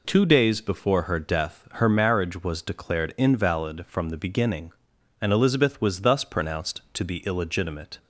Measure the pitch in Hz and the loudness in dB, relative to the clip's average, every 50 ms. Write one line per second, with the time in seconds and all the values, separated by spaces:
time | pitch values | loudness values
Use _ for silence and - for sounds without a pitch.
0 | _ - - 190 202 165 156 135 117 110 110 104 - - 92 - - 101 98 90 | _ 4 4 4 6 6 6 6 6 4 2 0 -2 -4 -6 -2 0 2 2 2
1 | 85 92 90 80 78 - 87 80 78 85 - - _ - - - 117 113 104 107 | 2 0 -4 -4 -2 -2 -2 -2 -2 -4 -8 -18 _ -18 -2 2 2 4 4 4
2 | 107 110 117 104 92 87 87 90 87 90 82 80 - - 87 - - - 85 82 | 2 2 2 0 0 -4 -6 -6 -6 -4 -6 -4 -6 -8 -8 -8 -6 -4 -2 -2
3 | 80 78 - - 131 135 135 107 101 90 85 80 80 78 80 80 87 - - 90 | -2 -4 -2 0 2 2 4 4 2 0 0 0 -4 -6 -8 -12 -14 -6 -4 -4
4 | 82 80 80 80 - 92 92 120 120 120 92 76 80 85 - _ _ _ _ _ | -4 -4 -4 -6 -6 -4 -2 -2 -2 -2 -2 -6 -8 -14 -20 _ _ _ _ _
5 | _ _ _ _ 107 101 101 110 127 131 127 131 143 139 - - 110 104 90 90 | _ _ _ _ 0 0 2 4 4 2 4 2 0 0 0 0 -2 0 0 2
6 | 104 120 135 143 - _ - - 80 80 80 78 82 - - - _ _ _ - | 2 2 2 2 -2 _ -4 -4 -4 -2 -6 -6 -6 -8 -12 -12 _ _ _ -8
7 | 95 85 90 85 - 101 92 90 87 82 - 95 92 82 76 73 82 _ - - | -6 -6 -6 -6 -6 -4 -4 -4 -4 -4 -4 -4 -4 -4 -8 -10 -14 _ -20 -20
8 | _ | _